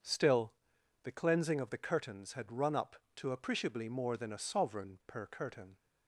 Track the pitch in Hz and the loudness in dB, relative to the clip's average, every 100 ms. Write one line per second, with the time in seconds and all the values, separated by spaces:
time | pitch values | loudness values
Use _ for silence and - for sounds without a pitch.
0 | - - 156 127 110 _ _ _ _ _ | -4 4 6 6 4 _ _ _ _ _
1 | 127 - 170 165 160 147 123 120 - 165 | -10 0 4 4 4 0 0 -6 0 -2
2 | - 98 98 135 107 117 147 143 - - | -2 -12 -10 -10 -8 0 2 2 -2 -8
3 | _ - 139 127 - 240 156 117 113 127 | _ -6 -4 -4 -2 -2 -2 -2 -4 -2
4 | 123 113 113 104 - 208 156 104 98 95 | -2 -2 -4 -6 -2 0 0 0 -8 -14
5 | - 117 101 - 135 - 95 98 _ _ | -12 -10 -10 -8 -8 -8 -16 -20 _ _